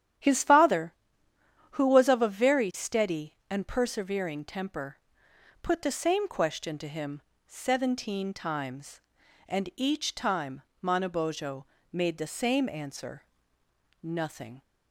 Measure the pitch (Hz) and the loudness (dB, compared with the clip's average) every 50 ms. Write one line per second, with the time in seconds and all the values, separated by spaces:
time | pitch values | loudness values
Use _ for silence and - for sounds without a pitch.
0 | _ _ _ _ - 277 269 - - - 285 294 339 302 196 165 160 175 _ _ | _ _ _ _ 2 2 2 2 6 8 10 10 10 8 4 0 -2 -6 _ _
1 | _ _ _ _ _ _ _ _ _ _ _ _ _ _ - - 277 262 269 262 | _ _ _ _ _ _ _ _ _ _ _ _ _ _ -2 2 4 8 8 8
2 | 254 277 262 226 233 214 196 196 240 269 294 285 226 185 - - - - - 226 | 8 8 4 4 2 -2 0 2 4 4 4 4 2 -2 -4 -6 -10 -2 0 0
3 | 214 190 170 156 151 151 _ _ _ _ 190 202 185 - - 247 247 233 - 226 | 0 0 -2 -6 -6 -10 _ _ _ _ -4 -4 -4 -2 0 0 0 0 -2 -6
4 | 190 180 202 196 185 165 147 147 147 - - 196 190 190 - 156 139 139 - _ | -6 -4 -2 -2 -2 -4 -4 -8 -10 -8 -8 -8 -8 -6 -6 -8 -8 -8 -10 _
5 | _ _ _ _ _ _ _ _ - - _ _ - - 339 330 - 294 - - | _ _ _ _ _ _ _ _ -20 -20 _ _ -2 -2 -2 0 0 -4 -4 0
6 | - 330 359 415 415 370 - - 170 156 - - - 165 156 143 - 147 151 160 | 0 2 2 2 0 -2 0 0 0 0 -2 -6 -8 -8 -8 -8 -10 -10 -8 -8
7 | 147 143 143 147 _ _ _ _ _ _ - - - - 254 254 262 254 254 247 | -6 -8 -8 -12 _ _ _ _ _ _ -18 -6 0 0 0 2 2 0 0 -2
8 | - 220 202 196 190 196 196 - - 170 156 147 139 131 127 139 143 - - - | -4 -6 -4 -4 -4 -6 -8 -6 -6 -4 -4 -4 -4 -6 -8 -10 -14 -18 -20 -20
9 | _ _ _ _ _ _ _ _ - - - 196 196 180 _ - 254 277 302 294 | _ _ _ _ _ _ _ _ -10 -4 -2 -2 -2 -4 _ -2 0 0 0 0
10 | - - - - - 226 190 170 147 135 131 139 _ _ _ _ - 175 180 180 | -4 -8 -6 -2 -2 -2 -2 -2 -4 -6 -10 -12 _ _ _ _ -2 0 0 0
11 | 190 185 170 170 160 160 151 - 160 143 135 135 135 _ _ _ _ _ - 175 | 0 -2 0 0 -2 -2 -2 -6 -8 -8 -8 -10 -14 _ _ _ _ _ -2 0
12 | 175 170 160 165 156 156 - - 247 233 254 277 269 - - 156 147 139 - - | 0 0 0 -4 -8 -8 -4 -2 0 2 2 2 0 -2 -4 -8 -10 -10 -10 -10
13 | - 123 127 147 _ _ _ _ _ _ _ _ _ _ _ _ _ _ _ _ | -10 -10 -12 -12 _ _ _ _ _ _ _ _ _ _ _ _ _ _ _ _
14 | - 160 170 170 160 151 - - 131 110 120 135 _ _ _ _ _ _ | -8 -6 -4 -4 -4 -4 -6 -12 -14 -14 -14 -20 _ _ _ _ _ _